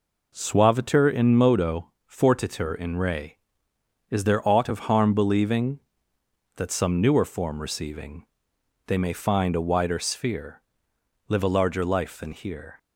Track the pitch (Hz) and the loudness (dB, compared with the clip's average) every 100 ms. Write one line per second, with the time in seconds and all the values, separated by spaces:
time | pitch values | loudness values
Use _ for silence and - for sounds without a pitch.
0 | _ _ _ - - 101 110 117 123 147 | _ _ _ -12 -2 4 4 4 0 2
1 | 143 131 120 120 127 117 82 82 - _ | 2 2 4 6 6 4 0 -4 -10 _
2 | _ - 135 127 104 - 80 85 87 87 | _ 2 2 2 -2 -6 -6 -6 -6 -4
3 | 92 78 76 _ _ _ _ _ _ _ | -2 -4 -10 _ _ _ _ _ _ _
4 | _ 107 101 104 107 107 120 98 - 110 | _ -2 0 2 2 2 0 -6 0 2
5 | 107 104 101 101 104 117 120 143 _ _ | 4 2 2 0 0 -2 -4 -8 _ _
6 | _ _ _ _ _ - 92 - 92 90 | _ _ _ _ _ -10 -8 -2 0 2
7 | 117 143 90 - 85 76 76 - 78 76 | 4 2 0 -4 -6 -6 -8 -8 -8 -10
8 | 71 78 - _ _ _ _ _ - 98 | -14 -18 -20 _ _ _ _ _ -4 -2
9 | 90 82 - 98 92 85 85 87 87 85 | -2 -2 0 2 2 0 0 0 0 -2
10 | - - 127 92 73 - _ _ _ _ | -6 -6 -6 -6 -10 -20 _ _ _ _
11 | _ _ _ 107 95 95 92 87 90 95 | _ _ _ 0 2 2 0 0 -2 -2
12 | 82 - 80 78 101 82 - - _ | -4 -10 -12 -10 -10 -12 -14 -20 _